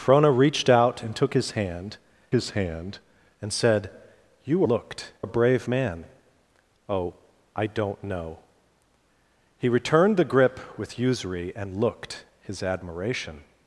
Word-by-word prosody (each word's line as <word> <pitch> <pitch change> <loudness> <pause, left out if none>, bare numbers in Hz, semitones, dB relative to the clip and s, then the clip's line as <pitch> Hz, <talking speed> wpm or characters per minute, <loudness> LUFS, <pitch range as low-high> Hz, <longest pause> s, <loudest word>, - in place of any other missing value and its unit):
Frona 145 +3 +7
reached 135 +2 +3
out 120 -1 +5
and 110 -1 -8
took 135 +3 0
his 130 - +1
hand 100 -1 -6 0.4
his - - +1
hand, 90 -1 -6 0.4
and 105 0 -8
said, 105 -3 +2 0.5
"You - - +2
looked - - -4
a - - -8
brave 120 +1 +2
man." 120 -10 -2 0.8
"Oh, 90 -3 -3 0.4
I 105 +1 -1
don't 105 -2 -5
know." 85 -4 -8 1.2
He 125 - 0
returned 155 - +4
the 175 - +5
grip 130 0 +3 0.2
with 105 +2 -9
usury 95 -8 -3
and 100 0 -8
looked 120 - -4 0.2
his 100 -2 -11
admiration. 90 - -6
110 Hz, 130 wpm, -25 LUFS, 95-125 Hz, 1.2 s, Frona